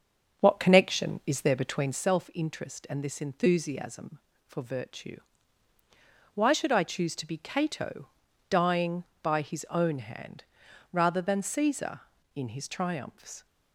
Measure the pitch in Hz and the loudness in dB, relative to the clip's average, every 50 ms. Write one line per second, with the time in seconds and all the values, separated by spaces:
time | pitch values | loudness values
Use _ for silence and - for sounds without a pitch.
0 | _ _ _ _ _ _ _ _ - 202 - - - 185 185 190 190 - - - | _ _ _ _ _ _ _ _ 6 6 6 6 6 8 8 8 8 6 -4 -4
1 | - - - - _ - 139 - - 156 131 127 135 - - - 139 139 127 - | -4 -4 -6 -6 _ -4 -4 0 2 2 2 2 0 -4 -2 -2 -2 -2 -4 -2
2 | - 196 190 175 - - - - 160 156 - - - 135 - - - - 143 143 | 0 2 2 2 0 -4 -6 -4 -4 -4 -4 -8 -12 -12 -12 -16 -10 -6 -6 -4
3 | 143 139 - - 151 143 135 _ - 180 175 170 151 151 135 131 - - - - | -4 -6 -6 -6 -8 -8 -4 _ 4 4 4 4 0 -4 -6 -6 -8 -10 -10 -14
4 | - - 156 - _ _ _ _ _ _ - 151 127 120 135 127 - - - - | -14 -16 -16 -18 _ _ _ _ _ _ -10 -10 -8 -6 -6 -6 -6 -8 -14 -14
5 | - - - - _ _ _ _ _ _ _ _ _ _ _ _ _ _ - _ | -12 -12 -14 -14 _ _ _ _ _ _ _ _ _ _ _ _ _ _ -20 _
6 | _ _ _ _ _ _ _ 208 208 254 311 - - 302 254 202 170 - - - | _ _ _ _ _ _ _ 2 4 4 4 2 2 2 4 2 2 0 -2 -2
7 | 175 160 - - - - 165 160 - - - 277 302 302 - - - - - - | -2 -2 -2 -8 -8 -8 -10 -10 -10 -4 0 0 0 0 -2 -6 -8 -8 -8 -12
8 | 139 _ _ _ _ _ _ _ _ _ 202 175 175 180 175 175 175 170 170 175 | -16 _ _ _ _ _ _ _ _ _ 2 4 4 4 2 2 0 -2 -2 -6
9 | 175 _ _ _ - 160 151 156 147 - - 151 - - - 170 175 165 151 135 | -8 _ _ _ -2 0 0 0 -2 -4 -8 -10 -8 -4 0 0 2 2 0 -4
10 | 107 113 - - - - - - - _ _ _ - - - - - _ - 175 | -8 -10 -12 -14 -14 -14 -16 -20 -20 _ _ _ -20 -20 -20 -20 -20 _ 0 2
11 | 170 175 170 185 180 202 196 196 190 - - 294 294 302 269 - - - - - | 2 2 2 0 0 0 0 0 -2 -4 -2 0 0 0 0 -2 -6 -8 -8 -10
12 | - _ _ _ _ _ _ 147 131 113 107 139 135 - - - 185 180 175 143 | -18 _ _ _ _ _ _ -8 -6 -6 -8 -10 -10 -10 -4 -4 -2 -2 -2 -4
13 | 110 - _ _ - - - - _ _ _ _ _ _ | -8 -10 _ _ -18 -18 -18 -18 _ _ _ _ _ _